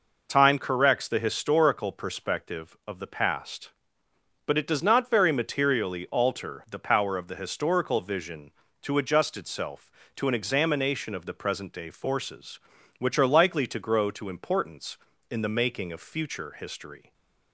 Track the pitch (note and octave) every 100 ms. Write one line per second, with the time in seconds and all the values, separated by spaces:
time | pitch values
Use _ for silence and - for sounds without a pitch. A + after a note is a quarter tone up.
0 | _ _ _ C#3+ C#3 C#3+ - B2+ C#3 B2
1 | - A2+ A2 - - D#3 D#3 - G#2 -
2 | G2 - - F2 - E2 D#2+ - - F2+
3 | F#2+ - G2+ D2 - - - _ _ _
4 | _ _ _ _ - D3 D3 D3 F3 A#3+
5 | A#3+ A3+ F3+ C#3 A2+ - C#3+ B2+ G2 F2+
6 | F2 B2+ B2+ - E2 C#2 - G2 - A2
7 | G2+ F#2 F2 F#2 F#2 - D3+ F3+ - A#2+
8 | G2 F#2+ E2 D#2+ D2 _ _ _ - C#3+
9 | C3 D3+ D3 G#2 - - D#2 C#2+ _ _
10 | - - C3+ A#2+ F#2+ C3+ E3 D3 C3+ C#3
11 | - F#2+ E2+ - G2+ G2 F#2+ - E2 -
12 | B2+ C3+ - B1 - - _ _ _ _
13 | B2+ - C3 D3+ F3+ E3+ B2 B2 A2+ A2
14 | G#2 - G2+ F2+ - F#3+ E2 D2+ - -
15 | _ _ _ A#2 G#2+ A2 A#2+ - F2+ E2
16 | - D#3 D3+ - D2+ - F2 - D2+ C#2+
17 | _ _ _ _ _